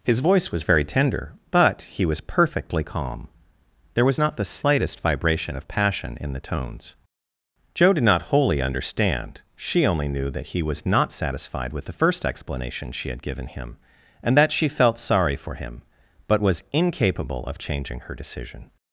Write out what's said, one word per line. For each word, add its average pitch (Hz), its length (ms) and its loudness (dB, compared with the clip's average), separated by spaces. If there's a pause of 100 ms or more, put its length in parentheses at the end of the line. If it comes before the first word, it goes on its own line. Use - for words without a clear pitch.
His 117 160 2
voice 175 320 4
was 80 120 -2
very 78 200 4
tender, - 500 0 (180)
but 160 320 4
he - 220 -2
was 78 160 0
perfectly - 640 0
calm; 58 440 -6 (680)
there 120 120 4
was 135 140 2
not 151 200 0
the 101 80 -2
slightest 139 560 0
vibration 78 560 0
of 67 100 -10
passion 98 540 -2
in 73 100 -4
the 67 80 -4
tones. 60 560 -8 (760)
Joe 180 180 6
did 160 140 2
not 92 260 4
wholly 110 300 4
understand; 65 800 -2 (160)
she - 280 0
only 80 220 2
knew 69 220 -2
that 65 180 -6
he 87 160 -2
was 76 220 -2
not 110 260 2
satisfied 67 600 -4
with 73 120 -6
the - 140 -10
first 175 260 0
explanation 62 680 -6
she - 160 -6
had 62 120 -6
given 65 260 -6
him, 60 300 -10 (460)
and 127 140 4
that 151 160 4
she 151 160 0
felt 120 280 2
sorry 90 380 2
for 67 200 -10
him, 60 280 -10 (460)
but 107 100 4
was 98 320 2
incapable 92 760 0
of - 120 -6
changing 69 440 -6
her - 140 -12
decision. - 560 -10 (220)